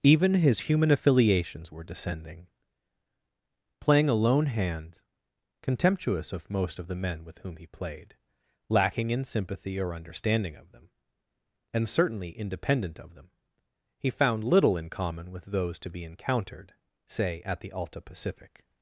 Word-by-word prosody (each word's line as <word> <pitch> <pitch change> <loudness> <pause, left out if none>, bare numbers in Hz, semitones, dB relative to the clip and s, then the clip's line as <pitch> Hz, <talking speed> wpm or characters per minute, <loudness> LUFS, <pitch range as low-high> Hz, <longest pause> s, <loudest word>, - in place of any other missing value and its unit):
Even 155 +7 +8
his 155 - +4
human 155 0 +5
affiliations 105 - +4
were 80 +1 -12
descending. 85 +1 -8 1.3
Playing 150 0 +6
a 120 - +4
lone 120 +7 +4
hand, 85 - -3 0.6
contemptuous 130 - +1
of 90 -1 -8
most 95 -4 -2
of 90 - -8
the 90 0 -6
men 90 -3 -4
with 80 +1 -17
whom 90 -4 -10
he 85 +1 -17
played, - - -10 0.6
lacking 115 0 +3
in 125 +3 0
sympathy 95 -4 -5
or 90 -3 -3
understanding 85 +3 -2
of - - -23
them, - - -26 0.8
and 115 -1 0
certainly 110 - +1
independent 95 - -2
of 85 +1 -17
them, - - -24 0.7
he 130 - -1
found 115 -6 +2
little 145 - +5
in 80 0 -8
common 85 0 -6
with 90 0 -12
those 95 -4 -3
to 90 - -9
be 85 0 -9
encountered, 95 +7 -4 0.3
say 85 -1 -2
at - - -5
the - - -11
Alta - - -7
Pacific. - - -8
95 Hz, 150 wpm, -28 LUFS, 85-125 Hz, 1.3 s, Even